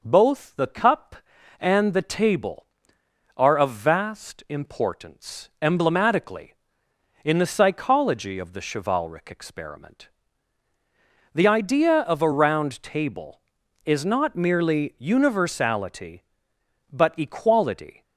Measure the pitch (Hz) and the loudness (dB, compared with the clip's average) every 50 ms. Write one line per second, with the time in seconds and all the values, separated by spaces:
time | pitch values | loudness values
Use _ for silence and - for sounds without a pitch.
0 | _ 110 143 185 220 262 285 - - - _ - 135 123 _ - - - - - | _ 4 6 6 6 6 2 -2 -10 -14 _ -6 -6 -6 _ 2 2 2 2 2
1 | _ _ - - _ _ _ _ - - - _ - 180 190 202 208 208 175 190 | _ _ -20 -20 _ _ _ _ -20 -20 -16 _ 0 0 2 2 2 0 0 -2
2 | 180 - - - 214 220 196 139 101 95 76 - _ _ _ _ _ _ _ _ | -4 -4 -4 0 0 0 0 0 -4 -8 -10 -10 _ _ _ _ _ _ _ _
3 | _ _ _ _ _ _ _ - 127 139 156 147 143 135 120 104 104 151 165 185 | _ _ _ _ _ _ _ 2 4 4 6 4 2 0 0 -2 0 2 2 2
4 | 208 214 220 - - - - - - - 147 143 139 _ - - 120 95 85 _ | -2 -6 -10 -14 -18 -20 -20 -20 -12 -10 -8 -8 -8 _ -4 -4 -4 -4 -4 _
5 | - 82 - _ - - - - - _ _ _ 151 151 180 170 170 165 165 180 | -16 -20 -20 _ -18 -18 -16 -16 -18 _ _ _ 0 0 2 2 2 2 2 2
6 | 202 233 214 175 - - 95 78 - - _ _ _ _ _ _ _ _ _ _ | 2 2 0 -2 -4 -6 -14 -14 -14 -18 _ _ _ _ _ _ _ _ _ _
7 | _ _ _ _ _ 147 156 175 180 160 - - 202 196 185 - - - 262 285 | _ _ _ _ _ 0 0 0 0 -2 2 2 2 2 2 -2 0 2 2 2
8 | 285 226 135 107 - 98 95 92 92 85 92 98 - - - 110 90 104 92 87 | 2 0 -2 -4 -6 -8 -8 -8 -10 -10 -12 -14 -12 -10 -10 -8 -4 -2 -2 -2
9 | 85 82 82 78 _ - - _ - - _ - 80 76 73 73 76 76 _ _ | -2 -6 -12 -16 _ -20 -20 _ -20 -18 _ -14 -14 -14 -14 -16 -20 -20 _ _
10 | - _ _ _ _ _ _ _ _ _ _ _ _ _ _ _ _ _ _ _ | -20 _ _ _ _ _ _ _ _ _ _ _ _ _ _ _ _ _ _ _
11 | _ _ _ _ _ _ _ 147 180 208 214 220 214 180 269 285 320 339 320 - | _ _ _ _ _ _ _ 2 4 4 4 2 0 0 0 2 4 4 4 2
12 | - 160 170 147 165 160 143 143 151 147 156 156 151 143 123 - - - - 151 | 2 0 0 2 2 2 4 4 4 4 4 0 -2 -4 -6 -10 -18 -10 -6 -6
13 | 156 135 95 85 78 73 - _ _ _ _ _ _ _ _ _ _ 160 151 143 | -6 -6 -8 -10 -14 -16 -20 _ _ _ _ _ _ _ _ _ _ -2 -2 -2
14 | 143 190 226 269 302 294 - 175 175 175 175 170 170 165 156 151 147 - _ _ | 0 -2 -2 0 -2 -2 -2 -2 0 0 0 0 0 0 0 0 -2 -4 _ _
15 | 120 156 226 269 285 285 226 196 180 165 - - 131 113 113 104 98 87 - - | -4 0 2 2 2 2 2 0 -2 -2 -2 -2 -2 0 0 -2 -6 -8 -10 -14
16 | 95 82 85 90 _ _ _ _ _ _ _ _ _ _ _ _ _ _ 139 131 | -16 -16 -16 -18 _ _ _ _ _ _ _ _ _ _ _ _ _ _ 0 0
17 | 165 160 - - 151 - - - - 220 226 226 190 123 95 - 76 80 - _ | 0 0 0 -6 -8 -8 -8 -2 0 2 2 2 2 -2 -4 -8 -12 -20 -20 _
18 | _ _ _ | _ _ _